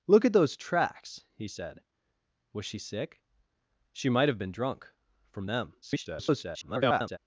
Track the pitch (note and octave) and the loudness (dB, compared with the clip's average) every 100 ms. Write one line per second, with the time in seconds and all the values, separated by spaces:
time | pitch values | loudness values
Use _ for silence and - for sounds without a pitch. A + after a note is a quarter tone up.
0 | - G#3+ A#3+ G3+ D3+ - - F3 C3+ - | 8 6 8 6 4 0 -4 0 0 -4
1 | - - _ - G#2+ - E2+ - _ _ | -18 -18 _ -12 -12 -8 -12 -12 _ _
2 | _ _ _ _ _ G#2+ - G#2 - G2+ | _ _ _ _ _ -10 -8 -10 -8 -8
3 | D3 - _ _ _ _ _ _ _ - | -8 -10 _ _ _ _ _ _ _ -4
4 | C3+ B2 D3 A2 F#2+ F#2 C3 - - _ | 2 4 2 0 -6 -4 -4 -6 -14 _
5 | _ _ _ G#2 G2 A#2+ E2+ _ - - | _ _ _ -10 -4 -4 -6 _ -6 -6
6 | - D#2 - C#3+ F2 E2 - B2+ D#3+ C#3+ | -6 -6 -2 -2 -2 -10 -8 0 2 2
7 | A2 F#2 | -2 -8